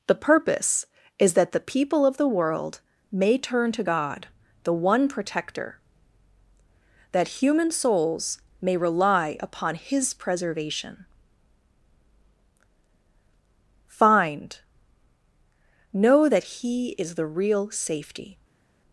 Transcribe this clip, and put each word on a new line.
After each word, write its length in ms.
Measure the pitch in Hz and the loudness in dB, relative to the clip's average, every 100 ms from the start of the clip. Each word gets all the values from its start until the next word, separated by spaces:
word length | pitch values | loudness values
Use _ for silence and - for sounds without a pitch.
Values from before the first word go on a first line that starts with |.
| - | -2
The 80 | |
purpose 680 | 190 - 311 320 147 - - - _ _ - | -2 4 2 2 -2 -2 -4 -6 _ _ 0
is 140 | 196 | 2
that 180 | 170 175 | 4 0
the 80 | 165 | -2
people 460 | - 262 277 320 | -4 -4 0 2
of 120 | 277 269 | 2 2
the 100 | 285 | 0
world 540 | 196 160 160 156 - _ _ _ | 0 -2 -2 -8 -12 _ _ _
may 260 | 185 196 262 | -2 2 0
turn 340 | - 247 233 | 0 -2 -2
to 100 | 226 | -2
God 480 | 180 165 147 - - _ _ _ | -2 -2 -4 -8 -14 _ _ _
the 80 | - | -4
one 360 | 170 180 233 277 | 0 2 4 2
protector; 720 | 247 202 175 - - 113 - _ _ _ _ _ _ _ _ _ _ _ _ _ | -2 -4 -6 -6 -8 -10 -12 _ _ _ _ _ _ _ _ _ _ _ _ _
that 300 | 185 170 - | -2 -2 0
human 300 | 269 311 330 | 2 2 0
souls 680 | 320 254 190 160 160 - - _ _ | 0 0 2 0 -2 -6 -10 _ _
may 160 | 185 180 | -2 0
rely 600 | 175 170 196 190 156 - | 0 2 4 2 0 -6
upon 340 | - - 175 | -12 -6 -6
his 400 | 165 - 277 262 | -6 -2 -2 -2
preservation 880 | - - 180 175 160 151 - - - 185 _ _ _ _ _ _ _ _ _ _ _ _ _ _ _ _ _ _ _ _ _ _ _ _ _ _ _ _ | -6 -4 -2 -2 -6 -6 -8 -10 -18 -20 _ _ _ _ _ _ _ _ _ _ _ _ _ _ _ _ _ _ _ _ _ _ _ _ _ _ _ _
find 760 | - 220 214 165 147 - - _ _ _ _ _ _ _ _ _ _ _ _ _ | 4 6 6 2 -6 -14 -20 _ _ _ _ _ _ _ _ _ _ _ _ _
know 360 | 190 226 277 302 | 2 6 6 6
that 340 | 180 - - | 2 0 -10
he 300 | 240 247 247 - | -6 -4 -6 -6
is 160 | 165 | -6
the 120 | 170 160 | -4 -4
real 440 | 160 202 208 208 | -2 0 0 -2
safety. 680 | - - 156 151 - 202 190 _ _ _ _ _ | -6 -6 -6 -8 -16 -18 -20 _ _ _ _ _